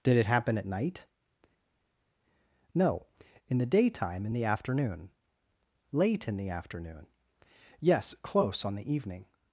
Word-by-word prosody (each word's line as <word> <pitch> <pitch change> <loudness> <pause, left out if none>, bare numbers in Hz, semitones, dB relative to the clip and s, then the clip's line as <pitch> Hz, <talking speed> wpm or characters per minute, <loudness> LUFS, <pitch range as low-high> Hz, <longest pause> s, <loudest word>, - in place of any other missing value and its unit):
"Did 125 -2 +6
it 115 - +6
happen 120 0 +3
at 100 - -5
night?" 110 - -4 1.7
"No. - - +2 0.4
In 125 - +1
the 125 - +2
daytime 120 - +2
in 110 - -3
the 120 0 -1
afternoon." 110 - -1 0.8
"Late 190 - +2
in 105 - -2
the 95 -1 -5
afternoon?" 85 -3 -10 0.7
"Yes - - +4
close - - +1
on 100 -1 -3
the 105 +8 -6
evening." 95 -11 -5
110 Hz, 130 wpm, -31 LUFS, 95-130 Hz, 1.7 s, Did